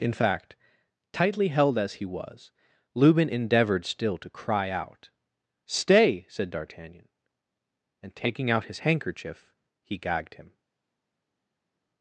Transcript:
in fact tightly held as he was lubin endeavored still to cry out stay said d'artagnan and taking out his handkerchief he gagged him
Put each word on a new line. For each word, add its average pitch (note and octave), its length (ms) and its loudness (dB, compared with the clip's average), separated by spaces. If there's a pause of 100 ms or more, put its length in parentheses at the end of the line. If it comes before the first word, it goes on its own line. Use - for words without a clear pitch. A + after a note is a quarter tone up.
in A#2 120 -2
fact - 420 -2 (580)
tightly G3+ 360 0
held C#3+ 280 4
as G2+ 180 -2
he G#2 100 -8
was - 460 -12 (440)
lubin D#3 340 6
endeavored A2 560 2
still G#2+ 360 -4
to - 100 -14
cry G2+ 400 -4
out - 400 -8 (560)
stay F3+ 640 2
said F#2+ 200 -6
d'artagnan E2 600 -12 (920)
and G2 140 -18
taking A#2+ 340 -2
out A2+ 140 2
his - 160 -14
handkerchief - 760 -4 (260)
he G2+ 140 -8
gagged E2+ 380 -6
him - 180 -20 (1500)